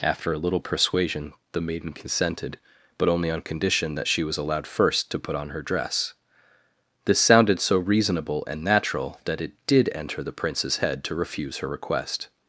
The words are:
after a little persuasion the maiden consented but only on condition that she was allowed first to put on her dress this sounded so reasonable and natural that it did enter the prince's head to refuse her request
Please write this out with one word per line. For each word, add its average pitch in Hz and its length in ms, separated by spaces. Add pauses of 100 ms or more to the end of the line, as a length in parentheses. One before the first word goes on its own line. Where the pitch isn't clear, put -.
after 78 320
a 78 60
little 90 200
persuasion 82 720 (180)
the 87 100
maiden 82 320
consented 82 640 (400)
but 90 100
only 85 220
on 80 120
condition 80 540
that 71 120
she - 160
was 78 140
allowed 76 280
first - 460
to 76 80
put 73 160
on 73 140
her 76 120
dress 73 520 (920)
this 101 140
sounded 107 400
so - 180
reasonable 90 720
and 78 160
natural 85 600
that 80 160
it 82 100 (160)
did 135 260
enter 76 300
the 71 80
prince's 69 460
head 69 260
to - 120
refuse 78 420
her 73 120
request - 640 (180)